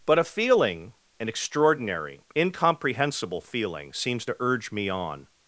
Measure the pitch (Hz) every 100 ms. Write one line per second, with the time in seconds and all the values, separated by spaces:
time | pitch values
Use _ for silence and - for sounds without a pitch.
0 | - 160 165 - 240 240 117 82 90 _
1 | _ _ 113 - - 147 156 151 110 85
2 | 73 69 _ 151 180 180 165 156 139 123
3 | 143 - 101 85 - 123 104 78 71 -
4 | 127 120 - - 123 127 - 104 98 92
5 | 85 71 69 _